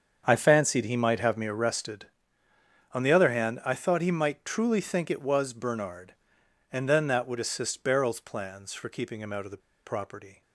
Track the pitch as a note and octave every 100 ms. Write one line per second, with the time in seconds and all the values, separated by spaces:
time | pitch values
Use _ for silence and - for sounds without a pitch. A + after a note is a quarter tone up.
0 | _ _ - A#2+ - D3+ C#3 B2+ G#2+ B2
1 | A#2 A2+ A#2 A2 A2 G#2+ A#2 - - G#2
2 | - _ _ _ _ _ _ _ _ B2+
3 | C3 F3 D#3+ A#2+ A2+ B2 C3+ B2+ - E3+
4 | F3 E3 D3+ - - - A#3 G#3+ - F3+
5 | D#3+ D#3 C3+ C#3 C3+ A#2 B2 A2+ G2 F2+
6 | F#2 _ _ _ _ _ _ C3 C3 D3+
7 | D3+ B2 B2+ A#2+ A2 - A#2+ - C3+ C3+
8 | B2+ A2+ - A2+ F#2+ G2 G2 - A#2+ -
9 | A#2+ A2 G#2+ G2+ G2 G2 _ _ - A2
10 | G2 G2+ G2 F#2+ _